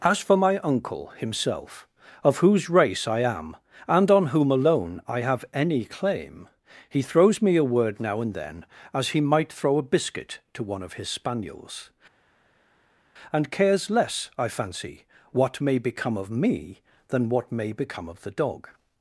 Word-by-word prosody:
As 175 +4 +5
for 195 0 +4
my 190 0 +4
uncle 140 - -3
himself, - - -5 0.4
of 140 -2 +4
whose 180 -1 +4
race 180 -7 +4
I 110 0 0
am, 110 -11 -2 0.3
and 190 +4 +5
on 200 -3 +7
whom 145 -2 +2
alone 130 - +2
I 120 - -3
have 130 -1 -1
any 140 -5 0
claim, - - -5 0.4
he 140 -2 -1
throws 185 - +5
me 195 -5 +4
a 160 - +5
word 120 -5 0
now 110 -2 -3
and 115 -2 -4
then 80 -2 -11 0.3
as 135 -2 0
he 155 - +1
might 150 +1 +2
throw 140 -1 +1
a 150 - 0
biscuit 130 - -3 0.2
to - - -6
one 100 -3 -7
of 90 - -12
his - - -9
spaniels, 120 -7 -7 1.4
and 150 -2 0
cares 195 0 +2
less, 235 +2 0
I - - -1
fancy, - - -8 0.3
what 130 +2 0
may 135 -2 +2
become 120 -2 -4
of 95 +1 -8
me 115 +2 -2 0.3
than 125 -3 -1
what 125 0 -2
may 110 -2 -4
become 110 -8 -8
of 85 - -17
the - - -10
dog. - - -4
130 Hz, 170 wpm, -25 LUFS, 115-165 Hz, 1.4 s, on